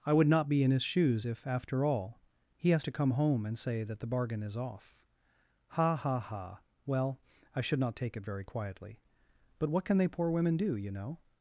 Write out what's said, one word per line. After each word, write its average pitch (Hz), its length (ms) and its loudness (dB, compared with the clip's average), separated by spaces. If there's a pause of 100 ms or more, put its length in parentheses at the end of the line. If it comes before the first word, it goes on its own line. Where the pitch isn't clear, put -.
"I 151 100 2
would 156 140 8
not 151 220 4
be 143 140 4
in 131 80 6
his 131 100 4
shoes 123 460 2
if, 117 200 -6
after 131 380 -2
all, 113 360 -2 (360)
he - 140 0
has 160 160 2
to 147 80 -6
come 139 200 2
home 131 340 2
and 110 120 -4
say 113 260 -4
that 107 160 -8
the 120 80 -6
bargain 113 360 -2
is 104 120 -8
off." 117 400 -10 (760)
"Ha, 165 260 2
ha, 135 240 -2
ha! 98 400 -10 (260)
Well, 131 340 -2 (360)
I 131 60 -2
should 135 180 -2
not 123 160 0
take 120 200 -6
it 104 80 -8
very 98 220 -8
quietly. 104 540 -10 (580)
But 151 140 -2
what 180 140 0
can 196 120 4
they 185 100 4
poor 170 220 -2
women 165 280 2
do, 180 180 0
you 101 160 -4
know? 101 280 -8 (220)